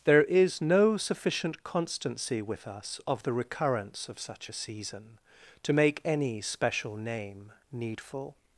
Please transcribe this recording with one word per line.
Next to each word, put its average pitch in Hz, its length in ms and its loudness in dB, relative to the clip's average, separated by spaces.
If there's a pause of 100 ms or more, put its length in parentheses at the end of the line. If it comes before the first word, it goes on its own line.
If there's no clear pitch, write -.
There 151 200 8
is 180 380 4
no 202 360 6
sufficient - 640 -4
constancy - 800 -2
with 104 260 -8
us 104 380 -12
of 135 160 -2
the 131 120 -2
recurrence 120 760 -2
of 113 80 -14
such - 320 -12
a - 60 -14
season, 107 640 -12 (460)
to 151 100 0
make 151 320 4
any 143 360 0
special 113 540 -2
name 104 560 -8 (220)
needful. 127 640 -8 (180)